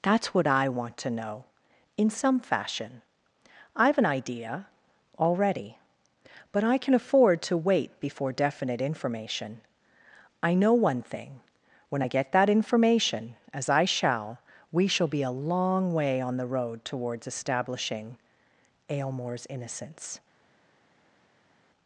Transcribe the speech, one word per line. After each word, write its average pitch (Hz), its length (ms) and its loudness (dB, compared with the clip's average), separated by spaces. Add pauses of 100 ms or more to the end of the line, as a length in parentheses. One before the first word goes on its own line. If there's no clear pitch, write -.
"That's 214 320 0
what 170 140 4
I 135 200 4
want 120 300 -4
to 131 140 -4
know 113 340 -8 (500)
in 214 140 2
some 262 300 0
fashion. 113 600 -6 (760)
I've 277 240 4
an 233 60 6
idea, 131 600 -4 (540)
already. 175 580 0 (760)
But 208 120 0
I 233 140 2
can 269 160 2
afford 233 500 6
to 180 140 0
wait 165 420 0
before 135 320 -4
definite 127 500 -2
information. 113 800 -6 (800)
I 170 140 2
know 202 180 4
one 160 300 2
thing, 123 380 -12 (480)
when 139 120 -2
I 135 80 0
get - 260 -2
that 196 160 6
information, 214 880 2 (160)
as 139 160 -6
I 147 160 4
shall, 117 540 -2 (340)
we 180 140 2
shall 185 220 0
be 139 160 -2
a 127 80 -2
long 180 600 0
way 139 260 0
on 127 160 -4
the 127 100 -4
road 120 380 -4
towards 120 420 -6
establishing 123 920 -6 (720)
Aylmore's 131 600 -6
innocence." - 720 -12 (1700)